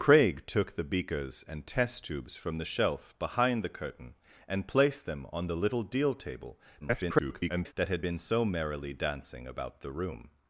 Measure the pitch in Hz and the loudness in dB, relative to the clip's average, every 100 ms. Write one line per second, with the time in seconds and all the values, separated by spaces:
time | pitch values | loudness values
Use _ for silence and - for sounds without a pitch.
0 | - 151 110 69 - 113 95 - 73 92 | 10 10 10 2 0 0 0 -2 0 0
1 | - 76 67 - - 76 - - 120 - | 0 -2 -4 -8 -10 -10 -4 0 0 -2
2 | - 73 62 - 87 80 80 - 104 71 | -4 -6 -6 -6 -4 -4 -4 0 2 0
3 | - - 82 - 123 120 92 - 73 - | -10 -8 -4 2 2 2 -4 -6 -8 -8
4 | 64 - _ - - 98 95 135 143 139 | -18 -18 _ -20 -4 -4 2 4 4 2
5 | - 73 67 85 87 85 104 120 98 127 | -6 -6 -6 -4 -2 0 0 0 -2 0
6 | 143 123 - 64 62 - - - 71 - | 0 -2 -8 -10 -12 -14 -20 -12 -4 -2
7 | 87 - 71 - 87 87 85 - 87 87 | 2 2 2 -2 0 0 -2 -2 0 0
8 | 87 85 - 113 113 85 78 73 71 67 | -2 -4 0 0 2 0 -2 -4 -6 -2
9 | 78 71 - 64 64 64 62 - 71 69 | -2 -2 -8 -8 -10 -8 -8 -8 -8 -4
10 | 90 60 57 _ | -4 -6 -16 _